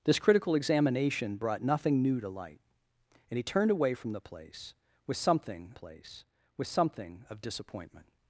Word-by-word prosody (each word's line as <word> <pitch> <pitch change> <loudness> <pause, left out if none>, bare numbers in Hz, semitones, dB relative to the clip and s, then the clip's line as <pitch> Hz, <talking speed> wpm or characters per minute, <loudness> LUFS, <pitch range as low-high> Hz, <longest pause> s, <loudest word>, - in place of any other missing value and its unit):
This 150 0 +4
critical 205 -6 +5
examination 140 -7 +1
brought 110 0 -3
nothing 150 +1 +2
new 130 -1 +2
to 100 - -8
light, 90 -5 -13 0.7
and 120 - -5
he 120 - -2
turned 200 - +2
away 155 -11 +2
from 115 -3 -8
the 105 - -9
place 80 -4 -15 0.3
with - - -4
something 85 +1 -1
place 80 -1 -17 0.3
with - - -5
something 85 +1 -2
of 110 -1 -14
disappointment. 115 -4 -11
125 Hz, 160 wpm, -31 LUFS, 100-150 Hz, 0.7 s, critical